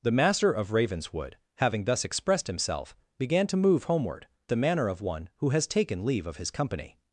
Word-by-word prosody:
The 120 - +2
Master 195 - +5
of 105 -1 -3
Ravenswood, 110 -8 -2 0.2
having 115 -5 +1
thus 125 +4 +1
expressed 190 -1 0
himself, 90 -3 -3 0.2
began 170 +9 +2
to 190 -1 -1
move 190 -3 +5
homeward, 165 -8 -2 0.2
the 120 - +1
manner 150 - +2
of 95 0 -6
one 90 -3 -6
who 140 -2 0
has 155 +1 +2
taken 160 - -1
leave 120 -10 -1
of 85 - -8
his - - -5
company. - - -5
125 Hz, 195 wpm, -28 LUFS, 105-170 Hz, 0.2 s, Master